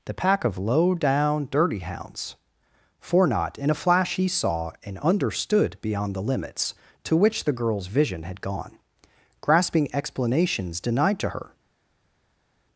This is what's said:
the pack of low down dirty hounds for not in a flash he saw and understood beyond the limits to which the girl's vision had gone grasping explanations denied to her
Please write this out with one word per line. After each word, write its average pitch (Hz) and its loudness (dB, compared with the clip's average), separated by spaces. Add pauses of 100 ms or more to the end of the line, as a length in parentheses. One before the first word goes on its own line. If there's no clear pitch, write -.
the 110 -6
pack 190 0
of 95 0
low 143 2
down 147 0
dirty 143 2
hounds - -10 (640)
for 180 4
not 90 0
in 139 0
a 156 2
flash 180 2
he 185 2
saw 82 -2 (120)
and 98 -10
understood 170 0
beyond 101 -2
the 95 -4
limits 104 -4 (300)
to - 0
which 208 2
the 151 0
girl's 113 -2
vision 104 0
had 87 -8
gone - -6 (640)
grasping 160 2
explanations 123 -2
denied 143 0
to 95 -2
her - -8 (1200)